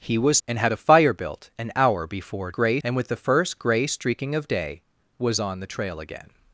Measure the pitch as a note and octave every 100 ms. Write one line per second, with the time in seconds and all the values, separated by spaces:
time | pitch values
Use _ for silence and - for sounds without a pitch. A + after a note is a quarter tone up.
0 | - A2+ C3+ D3+ - A#2 A2+ G#2+ - D#3+
1 | D3+ F#2+ E2 - - - A#2 - C3 F#2+
2 | D#2+ G2 - G2 F2+ F2+ A#2 C3 B2 B2+
3 | A#2 A#2 - C#3 F3+ - A#2+ A2+ C#3+ -
4 | B2+ A#2 C3+ D3+ D3+ A#2+ D2+ D#2 _ _
5 | _ _ B2 A2 G2+ F#2 F#2+ - G2+ D#2+
6 | - - - _ _